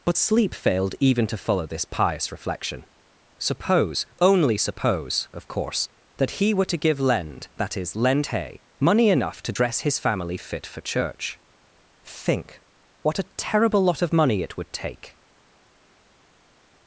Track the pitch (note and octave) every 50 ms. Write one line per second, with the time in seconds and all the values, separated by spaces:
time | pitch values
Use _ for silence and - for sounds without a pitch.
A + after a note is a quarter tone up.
0 | _ F3 E3+ - - - G#3+ A#3 A3+ - - - - A2 F#2 F#2+ F#2+ F#2+ - -
1 | C#3 C3+ B2 A#2+ A2+ - - G2 - - G#2 F#2 E2 D#2 E2 E2+ - _ - -
2 | G#2+ F2 D#2 D2+ - - - - - F#2 E2+ - - - D2+ C2 B1 _ _ _
3 | _ _ _ _ _ _ _ _ - - C#3 - - - F#3 E3 A2 E2+ D2 -
4 | - _ - - F3 F#3+ G3 F#3 D#3+ B2+ A2 G2+ - - - - - B2 G2 E2
5 | C#2+ B1+ - - - - - E2+ - _ - G2+ D2+ - - - - - _ _
6 | _ _ _ - - - - - G3 G#3+ G#3+ F#3 F#3+ - - D3+ - D#3+ D3+ C3+
7 | C3+ C3 A#2+ G2 E2 D2+ C#2 B1 - - _ - G#2 F#2+ - G2 F2+ F2 - A2
8 | A#2+ B2+ C#3 C#3+ D3 - A#2+ G2 D#2 B1+ - - _ _ _ _ C3+ D#3+ G3+ A3+
9 | A#3+ G#3+ F#3 C#3 G2+ E2+ - - - - G#2+ - B2 B2 B2 - - D3 - -
10 | - B2 G#2+ F#2+ F2 F2 F2+ F2+ - - - D2+ - - - E2+ - - - -
11 | F#2 D2+ - - - - - _ _ _ _ _ _ _ _ _ _ _ _ _
12 | _ - - - - - C#3+ F#2 - - - - _ _ _ _ _ _ _ _
13 | _ D3+ D#3+ - F3+ _ _ - - - - G#3+ A3+ A3+ G#3+ G3+ F#3+ F3+ E3 -
14 | F3 D#3 E3 D#3+ D#3 C3+ A2 F#2+ E2 - - - F2 _ - - - D#2+ B1 _
15 | - - _ _ _ _ _ _ _ _ _ _ _ _ _ _ _ _ _ _
16 | _ _ _ _ _ _ _ _ _ _ _ _ _ _ _ _ _